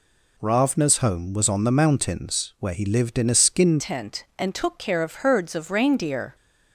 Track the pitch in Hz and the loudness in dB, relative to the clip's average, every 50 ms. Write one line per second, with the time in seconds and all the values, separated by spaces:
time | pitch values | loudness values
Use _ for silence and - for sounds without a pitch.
0 | _ _ _ _ _ _ _ _ - 107 113 123 135 135 - 160 147 147 - - | _ _ _ _ _ _ _ _ -2 2 2 2 2 2 2 0 2 2 2 2
1 | 135 113 92 85 87 92 98 104 104 - 101 101 104 120 127 139 156 156 143 120 | 2 0 0 -2 -6 -6 -2 0 0 2 2 2 2 2 4 4 4 4 2 2
2 | - - 87 - - 92 - - - - _ _ - 98 87 101 107 95 104 120 | 0 -4 -4 -6 -6 -6 -6 -6 -6 -8 _ _ -6 -6 -4 -2 -2 0 0 0
3 | 123 117 - 127 117 120 117 - - - - - 180 175 160 147 - - 170 131 | 0 0 -2 -2 0 2 2 4 2 2 4 4 4 4 4 2 -2 -4 -8 -8
4 | 104 104 - - - _ _ - - 190 - - - 349 - - - - 180 165 | -8 -10 -14 -14 -16 _ _ -6 -6 -6 -4 -4 -4 -4 -4 -6 -4 -2 -2 -2
5 | 165 160 - - - 269 269 208 175 165 - 165 156 165 190 208 247 285 285 - | -2 -4 -6 -2 0 2 2 2 0 -4 -8 -8 -6 -4 -2 0 2 2 2 0
6 | 175 151 135 123 101 117 - _ _ _ _ _ _ _ | 0 -4 -4 -6 -6 -8 -12 _ _ _ _ _ _ _